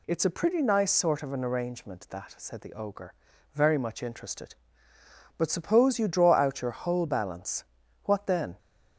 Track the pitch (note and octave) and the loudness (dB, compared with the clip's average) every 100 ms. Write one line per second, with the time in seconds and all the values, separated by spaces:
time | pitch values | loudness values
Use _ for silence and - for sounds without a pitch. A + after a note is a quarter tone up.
0 | - C#3+ F#3+ - F4 F4+ C4 G3+ G3 - | -4 0 0 0 0 2 2 2 2 2
1 | E3+ D3 C3+ C3+ B2+ B2 B2 A#2+ G#2+ F#2 | 2 0 -2 -2 0 -2 -2 -8 -12 -14
2 | - G2 - - - A2+ - - G#2+ G2 | -10 -12 -12 -16 -12 -12 -12 -10 -10 -10
3 | F#2 _ _ _ _ D3 D3+ D3+ A#2 - | -14 _ _ _ _ 2 4 4 -2 -6
4 | A#2+ A#2 G2+ - - - _ _ _ _ | -8 -8 -12 -12 -12 -18 _ _ _ _
5 | - - - - D#3+ - - A3 C4 A#3+ | -20 -20 -20 -4 -4 -4 4 6 6 2
6 | G#3+ F3+ F3 C3 C#3 - B2 A2 F3 F3+ | 0 4 6 6 4 0 -6 -4 -4 -2
7 | D#3+ B2+ G2 F2 - - - _ _ _ | 0 -2 -2 -6 -8 -10 -12 _ _ _
8 | - G3+ - F3 A2 F2 _ _ _ | -2 0 0 -2 -2 -8 _ _ _